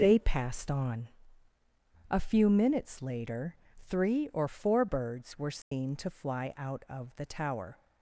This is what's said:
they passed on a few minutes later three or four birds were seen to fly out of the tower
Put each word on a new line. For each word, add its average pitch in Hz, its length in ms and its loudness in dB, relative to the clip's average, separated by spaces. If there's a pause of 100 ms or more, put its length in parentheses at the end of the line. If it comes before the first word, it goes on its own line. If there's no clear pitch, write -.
they 202 160 8
passed 127 540 0
on 123 380 -2 (1000)
a 190 100 2
few 214 300 4
minutes 220 540 2
later 120 520 -6 (260)
three 220 500 0
or 151 160 0
four 226 380 0
birds 123 560 -4
were 147 100 -4
seen 135 460 -6
to 180 160 -8
fly 127 440 -6
out 135 320 -8
of 127 280 -12
the - 100 -8
tower 127 520 -6 (240)